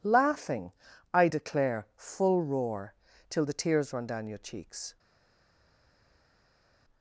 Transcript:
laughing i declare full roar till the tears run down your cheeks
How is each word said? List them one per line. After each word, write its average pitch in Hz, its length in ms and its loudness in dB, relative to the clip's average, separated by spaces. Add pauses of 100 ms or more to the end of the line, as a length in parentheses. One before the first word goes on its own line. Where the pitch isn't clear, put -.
laughing 220 680 2 (420)
i 175 140 8
declare 139 600 0 (100)
full 190 440 0
roar 120 540 -4 (360)
till 156 160 0
the 143 60 -6
tears 151 400 0
run 120 120 -6
down 113 220 -6
your 107 100 -10
cheeks - 560 -14 (2000)